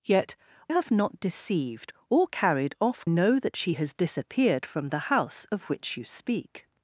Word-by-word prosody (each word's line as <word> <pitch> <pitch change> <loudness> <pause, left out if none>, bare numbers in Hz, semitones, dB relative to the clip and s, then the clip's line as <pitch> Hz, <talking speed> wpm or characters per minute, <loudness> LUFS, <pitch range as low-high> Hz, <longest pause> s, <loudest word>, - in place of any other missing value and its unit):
Yet 195 -2 +3 0.3
have 330 -2 0
not 205 -2 +2
deceived 165 - -3 0.2
or 345 +9 +6
carried 145 - +1
off 235 +2 +1
Know 185 +10 +5
that - - -3
she 175 - 0
has 150 -3 -3
disappeared 180 - +1
from 150 -3 -5
the 150 +1 -3
house 275 - +1
of 200 -3 -4
which - - -3
you - - -8
speak. - - -6
190 Hz, 165 wpm, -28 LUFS, 155-235 Hz, 0.3 s, or